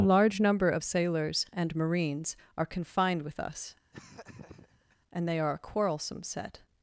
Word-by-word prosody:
A 190 -1 +7
large 205 +1 +6
number 205 -3 +5
of 165 -2 +2
sailors 170 -2 +1
and 165 -2 -3
marines 160 -2 -1 0.2
are 160 - +1
confined 180 0 0
with 150 0 -10
us, - - -7 1.4
and 175 -1 -3
they 165 -1 0
are 155 -2 +1
a - - -6
quarrelsome 195 -8 -2
set. - - -8
170 Hz, 150 wpm, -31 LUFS, 160-185 Hz, 1.4 s, A